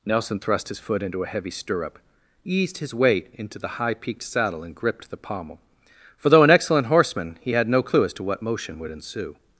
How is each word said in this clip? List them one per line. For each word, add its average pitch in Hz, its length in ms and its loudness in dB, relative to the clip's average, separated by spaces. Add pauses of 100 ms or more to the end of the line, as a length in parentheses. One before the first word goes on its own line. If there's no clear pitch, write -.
Nelson 110 340 -2
thrust 101 300 -2
his 107 100 -10
foot 101 240 -4
into 92 200 -6
a 90 40 -4
heavy 95 240 -6
stirrup, 85 480 -6 (440)
eased 185 360 -2
his 143 140 -8
weight 117 400 2
into 104 260 -12
the - 80 -6
high 117 260 -4
peaked - 300 -8
saddle 95 400 -2
and 82 120 -12
gripped - 360 -4
the 82 60 -10
pommel, 80 420 -10 (580)
for - 120 0
though 156 140 10
an 147 60 8
excellent 156 380 6
horseman, 107 540 0
he 123 120 -4
had 117 160 2
no 127 140 4
clue 123 240 2
as 87 100 -2
to - 80 -10
what 95 200 -4
motion 110 400 -6
would 80 120 -8
ensue. 78 440 -10 (240)